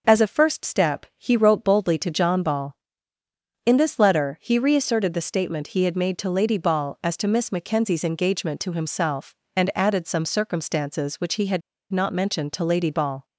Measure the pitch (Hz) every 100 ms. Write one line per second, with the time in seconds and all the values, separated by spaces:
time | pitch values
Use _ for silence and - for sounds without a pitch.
0 | - 220 214 - 311 - - - 160 143
1 | - _ - 240 214 214 - 202 190 165
2 | 175 156 175 185 165 143 139 - _ _
3 | _ _ _ _ _ _ - 254 311 -
4 | 208 170 139 139 - 233 269 294 - 220
5 | 196 170 - 196 185 160 143 190 180 175
6 | 180 185 190 180 214 208 165 156 143 -
7 | 170 - 202 220 - 180 - 220 226 165
8 | 165 160 180 196 165 147 190 165 160 -
9 | 160 139 - _ _ - 180 - 196 196
10 | - 165 160 - 214 170 - 156 143 -
11 | 143 - 170 - 196 185 _ _ _ 185
12 | 190 180 196 - 147 - 165 175 165 151
13 | 143 135 _